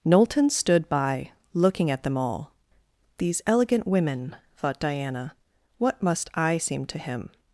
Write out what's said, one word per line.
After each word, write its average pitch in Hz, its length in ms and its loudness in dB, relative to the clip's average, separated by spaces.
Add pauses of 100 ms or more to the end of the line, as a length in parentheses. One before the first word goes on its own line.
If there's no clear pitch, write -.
Knowlton 220 460 6
stood 175 400 0
by, 135 420 -2 (220)
looking 175 380 2
at 131 120 -6
them 139 140 -2
all. 131 340 -6 (680)
"These 170 280 -2
elegant 233 400 2
women!" 147 500 0 (200)
thought - 240 -4
Diana; 139 540 -4 (440)
"what 247 240 0
must 175 320 -2
I 165 240 0
seem 139 280 -6
to - 120 -12
him?" 123 320 -10 (240)